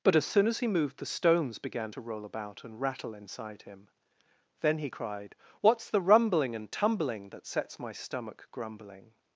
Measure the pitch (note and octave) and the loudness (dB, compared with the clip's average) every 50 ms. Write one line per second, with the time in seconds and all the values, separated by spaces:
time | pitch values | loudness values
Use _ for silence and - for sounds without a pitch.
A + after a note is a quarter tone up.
0 | _ G3 D#3 D#3+ C3 - - G3+ G3+ A3 A3 - B3+ A3+ G3+ E3+ D3+ C3+ - - | _ 6 4 4 2 4 2 2 2 2 0 0 -2 0 0 0 0 -2 -4 -8
1 | C#3+ - - - - E3+ E3 F3 D3+ B2 G#2+ - - C3 - B2 A2 G#2+ G#2 - | -10 -8 -6 2 4 4 4 4 2 -2 -6 -8 -10 -6 -6 -4 -6 -6 -8 -10
2 | A2+ A#2 A2 G#2+ G#2 G2+ - A2 G#2+ G#2 G2 - - A#2 A2 A2 C3 C3+ B2+ - | -8 -6 -6 -6 -6 -8 -8 -8 -8 -8 -10 -12 -14 -14 -6 -4 -4 -4 -4 -4
3 | - A#2+ G#2+ G#2 G2+ G2 - - A2+ G#2+ G#2+ G2+ - - G2+ G2 G2+ _ _ _ | -10 -10 -10 -10 -14 -14 -12 -10 -10 -10 -12 -14 -16 -16 -16 -18 -20 _ _ _
4 | _ _ _ _ _ _ _ _ _ _ _ _ - D3+ D#3+ D#3 D3+ C3+ - - | _ _ _ _ _ _ _ _ _ _ _ _ 0 2 2 2 -4 -6 -6 -6
5 | B2 G#2+ G#2 G2+ G2+ G2+ - _ - - - _ - G3+ A#3+ - - - - G3+ | -6 -6 -6 -8 -10 -12 -16 _ -20 -20 -12 _ 6 6 6 6 -2 0 0 0
6 | F3 F3+ G#3 A#3 A#3 A3 F#3 D#3+ C#3 B2 A#2 A2 G#2+ - - - G3+ A3 A3+ F#3+ | 8 8 8 8 8 6 4 2 2 2 0 -4 -6 -8 -2 0 2 2 2 2
7 | D#3+ C3 A2+ G2+ G2 G2 F#2+ G2+ _ - - D#3+ C#3 - - - A#2+ A2+ G#2+ - | 0 -2 -2 -4 -8 -12 -14 -14 _ -4 -4 -4 -4 -4 -10 -10 -8 -8 -8 -10
8 | - - - B2+ A#2 A2 - - - _ - C3 A2+ A2 A2 G#2 A2 G2+ G2 G2 | -10 -8 -6 -6 -6 -8 -12 -14 -20 _ -10 -8 -8 -8 -8 -12 -14 -16 -16 -18
9 | G2+ A2 A2 _ _ _ _ | -20 -20 _ _ _ _ _